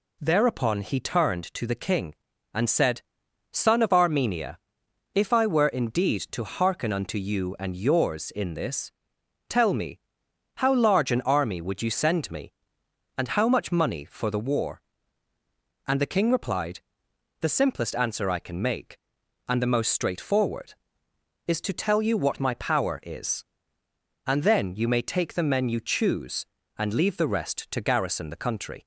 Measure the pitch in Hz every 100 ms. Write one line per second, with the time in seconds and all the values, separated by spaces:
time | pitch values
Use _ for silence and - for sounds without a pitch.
0 | _ _ 147 180 240 - 120 104 98 131
1 | - 180 147 90 - - 113 120 - 175
2 | 82 - _ _ _ 107 117 - 135 123
3 | _ _ _ _ _ - - 233 220 180
4 | 175 147 120 85 67 78 _ _ _ _
5 | _ 196 208 233 220 156 147 127 117 170
6 | 190 104 - - 110 - 185 180 113 98
7 | 95 107 98 101 92 95 95 90 110 170
8 | 110 78 - 104 92 76 104 - - _
9 | _ _ _ _ _ 240 226 131 78 -
10 | _ _ _ _ _ - 269 262 220 185
11 | 135 123 127 143 127 87 85 101 113 -
12 | 151 175 135 80 76 _ _ _ _ _
13 | _ - 123 - 226 254 - 170 151 80
14 | 73 - 110 104 120 139 78 - _ _
15 | _ _ _ _ _ _ _ _ - 139
16 | 139 185 220 247 - 92 85 - _ _
17 | _ _ _ _ 160 - 269 - 117 110
18 | 120 - 98 87 - 87 120 92 - -
19 | _ _ _ _ - 123 123 120 113 -
20 | 104 92 - 208 170 76 - - _ _
21 | _ _ _ _ - 165 - - - 208
22 | 220 220 139 - 135 120 - 151 101 73
23 | - 71 - - - _ _ _ _ _
24 | _ _ - 143 160 208 95 98 113 120
25 | - 180 170 - 156 131 127 117 - -
26 | 214 95 64 - - _ _ - 107 113
27 | 190 190 151 95 80 - - 117 104 120
28 | 92 - 78 78 123 110 - 62